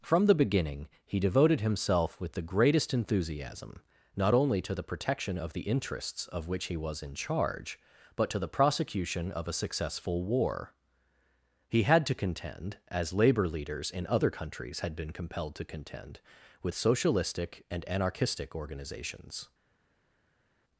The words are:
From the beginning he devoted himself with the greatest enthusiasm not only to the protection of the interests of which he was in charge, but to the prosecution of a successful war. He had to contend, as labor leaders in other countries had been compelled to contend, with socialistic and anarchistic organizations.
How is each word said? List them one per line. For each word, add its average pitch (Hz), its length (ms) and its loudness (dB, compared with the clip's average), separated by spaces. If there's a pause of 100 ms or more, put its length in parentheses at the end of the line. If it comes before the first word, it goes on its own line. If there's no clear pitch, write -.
From 185 240 4
the 196 100 8
beginning 87 520 2 (180)
he 101 140 0
devoted 120 420 6
himself 98 580 2
with 87 140 -6
the 90 80 -2
greatest 113 520 4
enthusiasm 78 880 -2 (320)
not 98 220 4
only 123 260 4
to 95 140 -4
the 87 100 -2
protection - 540 -4
of 85 160 -6
the - 160 -4
interests - 600 -4
of 82 200 -6
which 92 180 -4
he 87 100 -4
was 78 260 -6
in 71 100 -10
charge, - 680 -4 (380)
but 110 140 0
to 104 80 -2
the 87 100 -2
prosecution 101 840 0
of 82 160 -4
a 85 60 -4
successful 87 720 -2
war. 90 480 -2 (960)
He 117 140 4
had 151 240 6
to - 80 0
contend, - 720 -4
as 87 260 -2
labor 107 340 6
leaders 76 440 -4
in 90 160 -4
other 120 240 4
countries 76 480 -8
had 80 160 -4
been 80 160 -6
compelled 82 460 -6
to 85 80 -8
contend, - 560 -12 (420)
with 90 120 -4
socialistic 113 960 0
and 87 200 -6
anarchistic 92 680 -2
organizations. - 920 -10 (1300)